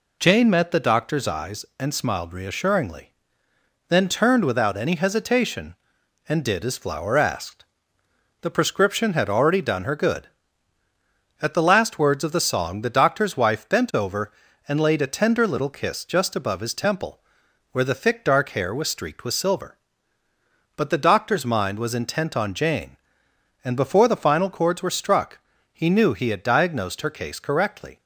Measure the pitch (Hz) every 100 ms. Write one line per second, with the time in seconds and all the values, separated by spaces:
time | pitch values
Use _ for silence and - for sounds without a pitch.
0 | _ _ 165 214 233 175 175 165 127 113
1 | - 151 110 80 82 107 - - 135 -
2 | 127 95 85 90 95 - 185 202 107 78
3 | - _ _ _ _ _ _ _ _ 175
4 | 185 - 233 254 151 117 107 98 127 170
5 | 190 214 - 247 226 - 76 - _ _
6 | _ _ - 160 120 92 117 - 95 78
7 | 92 135 113 65 - _ _ _ _ _
8 | _ _ _ _ 170 - 156 - 196 -
9 | 226 160 98 104 151 190 131 92 95 147
10 | 175 73 - _ _ _ _ _ _ _
11 | _ _ _ _ 151 - 165 202 226 -
12 | 147 139 165 165 - 104 85 98 120 131
13 | 156 - 208 135 113 110 - 233 247 123
14 | 98 101 104 _ _ _ - 143 156 156
15 | 135 - 220 233 226 127 139 - 92 -
16 | - 175 185 170 120 95 113 - 202 190
17 | 80 - _ _ _ _ _ 127 131 123
18 | 220 233 - 139 143 - 92 123 151 -
19 | 82 - 120 - 185 190 - _ _ _
20 | _ _ _ _ _ _ _ - 147 165
21 | 165 208 - 190 120 113 98 104 117 120
22 | 117 - 160 127 104 90 156 135 67 _
23 | _ _ _ _ _ _ 131 123 135 185
24 | 233 214 156 156 190 - 165 175 180 -
25 | - 185 - - _ _ _ _ 165 196
26 | 208 107 123 101 120 127 175 143 92 -
27 | 151 - 76 - - 143 202 - 69 -